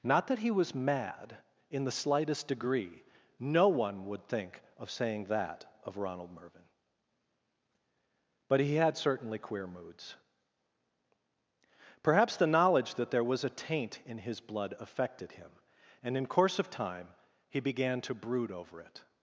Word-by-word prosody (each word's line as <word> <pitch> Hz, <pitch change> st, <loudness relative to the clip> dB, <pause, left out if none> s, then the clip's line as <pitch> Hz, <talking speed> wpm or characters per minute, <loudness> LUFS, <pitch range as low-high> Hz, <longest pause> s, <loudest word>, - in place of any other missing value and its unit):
Not -, -, +4 dB
that 260 Hz, -3 st, +1 dB
he 230 Hz, +1 st, +1 dB
was 185 Hz, -5 st, +2 dB
mad 135 Hz, 0 st, -2 dB, 0.3 s
in 135 Hz, -1 st, -3 dB
the 130 Hz, -, -1 dB
slightest 145 Hz, +2 st, 0 dB
degree 125 Hz, -, -2 dB, 0.4 s
no 160 Hz, +9 st, +5 dB
one 100 Hz, -, +1 dB
would 100 Hz, 0 st, -9 dB
think 100 Hz, -5 st, -5 dB, 0.2 s
of -, -, -11 dB
saying 110 Hz, -4 st, -3 dB
that 110 Hz, +2 st, -3 dB, 0.2 s
of 100 Hz, -, -11 dB
Ronald 90 Hz, -3 st, -6 dB
Mervyn 85 Hz, 0 st, -20 dB, 1.8 s
but 135 Hz, 0 st, +5 dB
he 145 Hz, +2 st, +3 dB
had 160 Hz, 0 st, +4 dB
certainly 130 Hz, -8 st, -1 dB
queer 100 Hz, -3 st, -7 dB
moods. 90 Hz, -1 st, -15 dB, 1.9 s
Perhaps 210 Hz, +10 st, +6 dB
the 180 Hz, -, +5 dB
knowledge 160 Hz, -5 st, +5 dB
that 120 Hz, -, -2 dB
there 120 Hz, -2 st, +3 dB
was 125 Hz, +2 st, 0 dB
a -, -, +1 dB
taint 130 Hz, -1 st, -4 dB
in 115 Hz, -2 st, -10 dB
his 115 Hz, 0 st, -7 dB
blood 105 Hz, -4 st, -6 dB
affected -, -, -5 dB
him, -, -, -19 dB, 0.5 s
and 125 Hz, +1 st, -2 dB
in 135 Hz, -, -1 dB
course 180 Hz, +7 st, +4 dB
of 200 Hz, -, 0 dB
time 90 Hz, 0 st, -7 dB, 0.3 s
he 140 Hz, -, -3 dB
began 130 Hz, -2 st, 0 dB
to 130 Hz, -, -5 dB
brood 115 Hz, 0 st, -3 dB
over 85 Hz, -2 st, -12 dB
it. -, -, -19 dB
125 Hz, 155 wpm, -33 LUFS, 100-145 Hz, 1.9 s, Perhaps